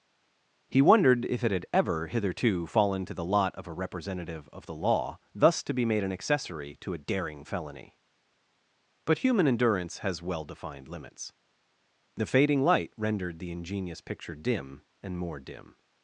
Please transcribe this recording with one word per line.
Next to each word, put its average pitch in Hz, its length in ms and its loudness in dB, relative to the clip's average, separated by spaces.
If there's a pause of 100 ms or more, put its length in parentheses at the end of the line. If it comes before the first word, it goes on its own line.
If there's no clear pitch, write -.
(680)
He 135 120 4
wondered 143 440 8
if 120 160 -2
it 117 80 2
had 90 240 -2
ever 92 320 2
hitherto 92 640 0
fallen 98 380 2
to 95 80 -10
the 85 100 -4
lot 95 320 2
of 92 100 -12
a 87 60 -8
representative 85 800 -8
of - 140 -14
the 85 80 -10
law 78 440 -2 (160)
thus 147 300 4
to 143 100 -4
be 123 100 2
made 110 200 2
an 95 80 -2
accessory 82 640 -4
to - 180 -8
a 82 40 -6
daring 78 460 -6
felony! 73 540 -10 (1040)
But 156 140 2
human 226 300 4
endurance 110 500 2
has 87 240 -4
well 87 220 -4
defined 73 440 -12
limits. 78 440 -14 (800)
The 110 120 -2
fading 139 360 4
light 135 340 2
rendered 95 440 -2
the 87 100 -6
ingenious 87 500 -6
picture - 360 -10
dim 73 480 -4 (180)
and 92 160 -6
more 85 220 -4
dim. 58 340 -14 (300)